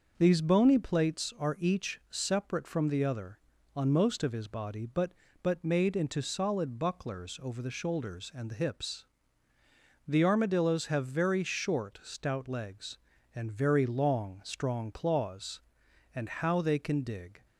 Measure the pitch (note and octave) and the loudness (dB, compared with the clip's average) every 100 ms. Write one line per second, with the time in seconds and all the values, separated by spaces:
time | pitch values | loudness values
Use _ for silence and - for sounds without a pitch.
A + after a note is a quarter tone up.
0 | _ _ F3 F3 D#3+ F#3+ B3+ C4+ - E3+ | _ _ 6 6 6 6 8 6 4 2
1 | D#3+ D#3 - - D3+ D3+ E3+ G3 - - | 2 0 -10 -4 -4 0 0 0 -2 -10
2 | _ - - G3 - E3+ - E3 D3+ C#3+ | _ -6 -2 -2 0 -6 -2 0 0 2
3 | C#3 A#2 F#2 G2+ _ _ _ C#3 C3+ D3 | 0 -2 -8 -14 _ _ _ -2 2 4
4 | A3+ - C#3+ A2+ G#2 A2+ G#2 G#2+ A#2 F3 | 2 2 -4 -4 -6 -8 -6 -6 -4 -2
5 | F3+ _ _ _ F3+ F3 E3 F3 F#3+ F#3+ | -4 _ _ _ -4 -2 0 2 2 0
6 | D3+ D3 C3+ - G3 G3+ D3+ A#2 E3 F3+ | -2 -2 -4 -2 -2 0 -2 -2 -4 -4
7 | - F#2 F2+ - C3 A#2+ B2 - E3+ E3+ | -8 -8 -10 -10 -8 -6 -6 -4 -4 -2
8 | A#2 F2+ - C3 A2+ A2 D#3+ - - - | -4 -10 -12 -10 -8 -2 -2 -2 -10 -10
9 | _ _ _ _ _ _ _ _ _ _ | _ _ _ _ _ _ _ _ _ _
10 | - D3+ F3 G#3+ A3 F#3 E3 E3 - D3+ | 0 4 4 4 2 2 2 2 0 -2
11 | C3 C#3+ F3+ F#3+ F3 - - D3+ G2+ - | -2 0 2 0 -2 -4 0 -2 -2 -12
12 | - - C#3+ C3+ B2+ B2+ G#2 G2 - - | -16 -6 -4 -4 -4 -6 -6 -12 -14 -16
13 | _ _ _ A#2+ A2+ G#2 C#3+ D3 B2+ A#2+ | _ _ _ -8 -8 0 4 4 4 2
14 | C#3+ B2+ G2 F#2+ - - C3+ A#2+ A2+ - | 2 2 -2 -10 -14 -4 -2 -2 -6 -4
15 | E3+ D#3 G2+ G2 - - _ _ _ _ | 0 0 0 -8 -12 -14 _ _ _ _
16 | _ C3 A2 - E3 F3+ D#3+ D3 - D3 | _ -8 -8 -4 0 2 2 2 2 -2
17 | A#2+ G2+ F2 G2+ _ | -2 -8 -10 -20 _